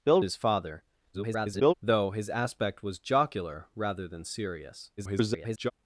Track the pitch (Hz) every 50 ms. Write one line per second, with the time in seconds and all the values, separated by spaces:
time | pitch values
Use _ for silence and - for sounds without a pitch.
0 | _ 143 160 190 180 92 - - - 113 107 95 82 80 76 78 _ _ _ _
1 | _ _ _ 95 104 113 110 110 110 107 101 101 127 151 175 _ - 104 113 107
2 | 101 98 101 110 104 98 - 117 120 113 - _ 110 101 - - - 101 92 -
3 | _ - 135 135 151 147 - 98 87 82 73 73 - _ _ 107 107 104 98 95
4 | 92 82 85 82 85 - - - 107 95 87 78 73 67 - - - - _ -
5 | 101 98 101 98 110 107 117 - - 117 110 - - 123 _ _ _